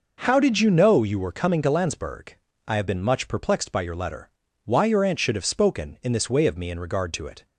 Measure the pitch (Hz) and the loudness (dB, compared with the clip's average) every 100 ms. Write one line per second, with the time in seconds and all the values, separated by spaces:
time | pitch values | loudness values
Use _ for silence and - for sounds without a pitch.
0 | _ _ - 269 277 202 214 165 208 180 | _ _ 2 4 4 4 4 6 6 6
1 | 107 101 92 - 180 170 139 156 185 - | 2 -2 -4 -2 0 0 0 0 -2 -4
2 | 76 58 - _ _ _ - 107 98 92 | -8 -10 -16 _ _ _ -4 -2 0 -2
3 | 101 131 - 113 - 202 - 101 87 85 | 0 -2 -2 -4 0 -2 0 -4 -4 -6
4 | 87 78 - _ _ _ - 123 220 214 | -6 -8 -16 _ _ _ 0 2 2 2
5 | 196 170 - 107 - - 208 - 76 80 | 2 0 -2 -2 -4 0 0 0 -10 -6
6 | 127 117 - 131 151 82 87 85 87 98 | -2 -2 0 2 2 0 -6 -6 -4 -4
7 | 90 - 76 - _ | -4 -6 -12 -14 _